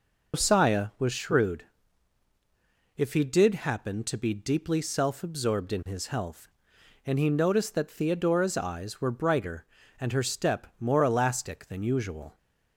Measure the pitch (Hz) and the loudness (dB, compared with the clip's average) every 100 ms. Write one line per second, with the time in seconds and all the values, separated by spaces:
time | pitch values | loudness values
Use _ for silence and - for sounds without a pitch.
0 | _ _ _ - - 202 143 104 104 _ | _ _ _ -2 4 6 6 4 -2 _
1 | 127 - - 156 101 82 - _ _ _ | -2 -2 2 4 4 -2 -12 _ _ _
2 | _ _ _ _ _ _ _ _ _ - | _ _ _ _ _ _ _ _ _ -4
3 | 139 156 139 165 214 185 - 113 107 101 | 0 0 2 4 4 4 -4 -4 -4 -6
4 | 113 113 113 104 131 156 165 160 156 - | -6 -2 -2 -2 -2 -2 0 -4 -2 0
5 | 139 135 175 156 120 107 92 101 92 92 | 0 -2 -10 -2 0 0 0 -4 -4 -8
6 | - 131 87 - - _ _ _ - _ | -4 -4 -4 -10 -20 _ _ _ -20 _
7 | - 135 151 147 170 208 208 - 151 - | -2 0 2 2 2 2 0 -4 -4 -2
8 | 156 175 170 170 185 - 92 85 101 - | -2 0 2 2 2 -2 -4 -6 -10 -4
9 | 131 120 160 151 95 82 _ _ - _ | -4 0 0 0 -2 -10 _ _ -20 _
10 | 127 135 123 - 165 107 - _ 117 143 | -2 -2 -2 -2 0 -2 -6 _ 0 2
11 | 139 117 127 123 - 85 - 92 107 131 | 4 2 2 0 -8 -14 -10 -6 -2 -2
12 | 98 78 73 _ _ _ _ | -4 -10 -14 _ _ _ _